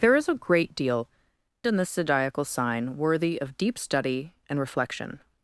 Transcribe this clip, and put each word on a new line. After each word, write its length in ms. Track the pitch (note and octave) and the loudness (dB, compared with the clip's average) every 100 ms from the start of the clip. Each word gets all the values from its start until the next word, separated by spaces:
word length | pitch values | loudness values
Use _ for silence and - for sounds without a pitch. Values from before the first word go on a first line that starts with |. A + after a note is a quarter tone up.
There 140 | A3+ | 8
is 120 | C#4 D4+ | 6 4
a 60 | |
great 400 | C#4+ - E3+ E3 | -4 2 2 2
deal 360 | - C3 A#2+ A#2+ _ _ _ _ _ A#3 | -2 0 0 -2 _ _ _ _ _ 0
in 100 | G3+ | 0
this 140 | F#3 | 0
zodiacal 540 | - D#3 C#3 C3+ - | -2 0 2 0 -2
sign 520 | C#3+ - B2 A#2 B2 C#3 | -4 -2 -2 -2 -4 -2
worthy 420 | D#3 D#3+ E3+ E3 | 0 0 0 -2
of 200 | C3+ - | -8 -2
deep 180 | G#3 - | -4 -4
study 560 | - C#3 C3 C3 D3+ _ _ | -2 -2 0 -4 -8 _ _
and 100 | D3 | -4
reflection. 640 | C3 - B2 - - C#3 _ _ | -2 -2 -4 -6 -12 -14 _ _